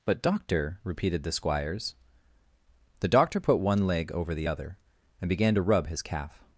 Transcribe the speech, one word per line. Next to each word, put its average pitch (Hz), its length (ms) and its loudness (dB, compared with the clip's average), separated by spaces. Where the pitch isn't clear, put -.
"But, 98 160 0
doctor," 90 600 0
repeated 85 400 -2
the 80 80 -4
squires. 78 640 -4
The - 80 -2
doctor 143 320 4
put 135 200 2
one 98 280 2
leg 85 240 -2
over 82 220 -4
the 78 160 -2
other, 76 300 -6
and 92 80 -4
began 104 260 2
to 101 60 4
rub 90 260 2
his 78 140 -6
calf. 71 420 -8